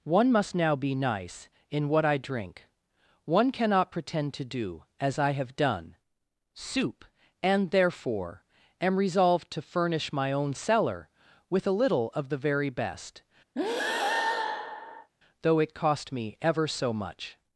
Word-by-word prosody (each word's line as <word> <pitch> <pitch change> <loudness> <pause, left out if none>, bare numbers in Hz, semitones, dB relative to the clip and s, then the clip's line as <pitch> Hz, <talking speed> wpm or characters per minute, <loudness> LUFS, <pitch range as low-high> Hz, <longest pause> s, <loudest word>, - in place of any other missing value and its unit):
One 200 +11 +5
must 210 -5 +3
now 160 -4 +3
be 140 0 -2
nice 100 - -3 0.2
in 145 0 -1
what 155 +1 +4
I 150 -1 +4
drink; 120 -9 -8 0.6
one 210 - +4
cannot 200 -7 +2
pretend 155 -5 -4
to 145 - -6
do 100 - -7 0.2
as 140 0 -1
I 140 -1 +3
have 135 -2 -5
done; 110 - -1 0.6
soup - - -3 0.4
and, 195 -1 +3
therefore, 125 - 0 0.4
am 185 +2 +2
resolved 185 -4 +3
to 160 - -5
furnish 170 -2 -1
my 135 -1 0
own 140 0 -1
cellar 125 - +1 0.4
with 190 +1 0
a 195 - +3
little 190 - +2
of 150 -3 -4
the 150 - -2
very 145 0 0
best, 125 - -7 2.2
though 160 -1 +5
it 155 0 +1
cost 150 -4 0
me 110 -5 -7
ever 160 0 +2
so 130 -4 -1
much. 95 -6 -8
150 Hz, 145 wpm, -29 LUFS, 130-175 Hz, 2.2 s, One